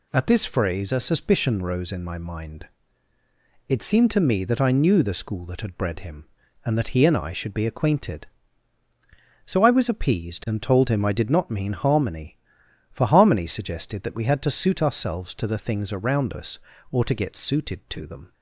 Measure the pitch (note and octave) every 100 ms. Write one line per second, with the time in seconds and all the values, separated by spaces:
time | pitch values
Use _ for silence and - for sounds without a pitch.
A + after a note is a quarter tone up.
0 | _ C3+ - A3+ - - G2+ F#2 G2 B2+
1 | - - - G3+ - G#2 F2+ F2+ F2+ F#2
2 | F2 F2 E2+ E2 D#2+ D#2 - _ _ _
3 | _ _ _ _ _ _ - C3 - G#3+
4 | A#3+ G#3 D3+ G2+ F#2+ A#2 C3 C3 D#3+ G3+
5 | G#2+ F#2 - F#2 F2 F2+ G2+ - F2+ E2+
6 | E2+ D2+ - _ _ _ - A2 - B2+
7 | D#3 B2+ D2+ E2 A2 G#2+ A2 - D#3 D3
8 | - D#2 - _ _ _ _ _ _ _
9 | _ - _ _ - F#3 A3+ B3 B3 G#3+
10 | - F#2+ E2+ - - G#2+ - B2+ C3 A2
11 | G#2 G2+ A2 E3 - G#2+ G2+ G2+ C#3 D3+
12 | A#2+ D#2+ D#2 _ _ _ _ _ _ -
13 | A2+ D#3 G#3+ A2+ E2+ - F#2+ E2+ - G2+
14 | - - A2+ C#3 D3 - F#3 F#3+ D3+ -
15 | F#2 E2 F2+ - G#2 A2 - G#2 G2+ G2
16 | A2+ C#3 B2+ - - - - - - B2+
17 | A#2 A#2 F#2+ - - D3 - F2+ _ -
18 | D#2 C2+ F2 _